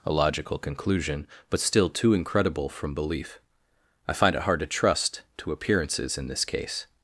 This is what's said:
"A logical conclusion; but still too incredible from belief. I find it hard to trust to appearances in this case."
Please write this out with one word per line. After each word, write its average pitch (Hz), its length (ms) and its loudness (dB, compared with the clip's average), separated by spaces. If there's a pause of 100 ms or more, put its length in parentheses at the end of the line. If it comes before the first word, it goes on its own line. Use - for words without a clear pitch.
"A - 60 0
logical 76 460 0
conclusion; 76 680 -2 (220)
but 95 100 0
still 95 300 4
too 113 240 4
incredible 85 560 0
from 76 240 -8
belief. 78 460 -4 (680)
I 85 60 -4
find 95 220 4
it 69 80 -2
hard 90 180 2
to 76 60 -4
trust - 540 0 (160)
to - 140 -6
appearances 76 640 0
in 67 120 -6
this 65 160 -4
case." - 420 -6 (180)